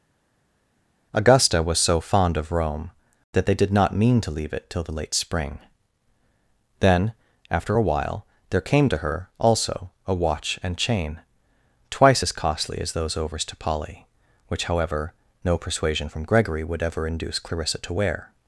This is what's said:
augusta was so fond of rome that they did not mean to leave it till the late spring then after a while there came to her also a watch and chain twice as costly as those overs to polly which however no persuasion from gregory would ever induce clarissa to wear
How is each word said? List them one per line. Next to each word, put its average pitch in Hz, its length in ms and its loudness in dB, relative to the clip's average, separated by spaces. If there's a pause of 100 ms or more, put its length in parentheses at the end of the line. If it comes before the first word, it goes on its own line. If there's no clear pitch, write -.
(1120)
augusta 107 480 6
was 80 200 0
so 85 180 2
fond 90 380 2
of 78 160 -4
rome 80 400 -4 (400)
that 92 120 0
they 98 100 2
did 98 180 2
not 95 240 4
mean 117 240 4
to 82 100 -6
leave 78 220 -6
it - 180 -10
till 85 140 -6
the 80 100 -8
late 78 180 -6
spring 73 460 -4 (1200)
then 95 360 4 (360)
after 104 280 0
a 117 60 4
while 80 440 -2 (240)
there 92 100 0
came 143 300 2
to 76 80 0
her 80 400 -6
also 110 520 0 (160)
a 98 80 -2
watch 82 480 -2
and 90 140 -4
chain 82 440 -2 (680)
twice 135 360 6
as - 100 -2
costly - 460 -4
as - 120 -6
those 80 260 -4
overs 78 280 -6
to - 120 -14
polly 78 520 -6 (400)
which - 160 -4
however 80 480 -2 (320)
no 85 120 2
persuasion 78 520 -4
from 78 180 -8
gregory 82 400 0
would 80 180 -6
ever 80 240 -4
induce 80 320 -6
clarissa - 440 -6
to - 100 -10
wear 92 380 -2 (180)